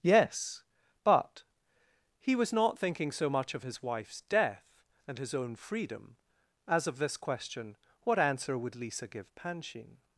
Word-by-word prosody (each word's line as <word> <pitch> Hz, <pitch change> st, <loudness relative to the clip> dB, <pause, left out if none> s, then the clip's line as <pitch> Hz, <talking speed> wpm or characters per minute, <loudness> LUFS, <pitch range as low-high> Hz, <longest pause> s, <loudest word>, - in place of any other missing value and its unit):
Yes; 220 Hz, -, +5 dB, 0.4 s
but -, -, +5 dB, 0.8 s
he 260 Hz, -1 st, +3 dB
was 240 Hz, -1 st, +2 dB
not 225 Hz, 0 st, +4 dB
thinking 170 Hz, -5 st, -1 dB
so 150 Hz, +1 st, 0 dB
much 135 Hz, 0 st, 0 dB
of -, -, -7 dB
his 125 Hz, -2 st, -8 dB
wife's 120 Hz, -4 st, -5 dB
death -, -, +3 dB, 0.4 s
and 140 Hz, -3 st, -8 dB
his 135 Hz, -3 st, -6 dB
own 125 Hz, -4 st, -3 dB
freedom, 215 Hz, -, -7 dB, 0.5 s
as 165 Hz, -4 st, +3 dB
of -, -, -3 dB
this 150 Hz, 0 st, -1 dB
question 115 Hz, -5 st, -6 dB, 0.3 s
what 235 Hz, -1 st, +3 dB
answer 135 Hz, -2 st, +2 dB
would 125 Hz, 0 st, -5 dB
Lisa 120 Hz, -2 st, -6 dB
give 105 Hz, -5 st, -13 dB
Panshin? 165 Hz, -10 st, -9 dB
140 Hz, 155 wpm, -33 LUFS, 120-175 Hz, 0.8 s, Yes